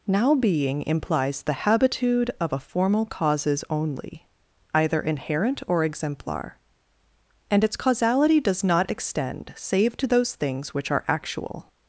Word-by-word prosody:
Now 215 +10 +4
being 150 - +1
implies 140 -3 -1
the 150 - -1
habitude 245 - +2
of 165 -4 -2
a 135 - -1
formal 190 +9 0
causes 150 -5 0
only, 155 -3 -5 0.5
either 155 0 +3
inherent 155 - -2
or 170 -2 +2
exemplar; 150 -3 -5 0.9
and 205 +1 +4
its 215 - +1
causality 260 +5 +4
does 195 -7 -1
not 175 0 +3
extend - - -5
save 215 +5 0
to 265 - -1
those 245 0 +2
things 135 -1 -4
which 140 -1 -3
are - - 0
actual. - - -4
175 Hz, 135 wpm, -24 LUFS, 150-235 Hz, 0.9 s, Now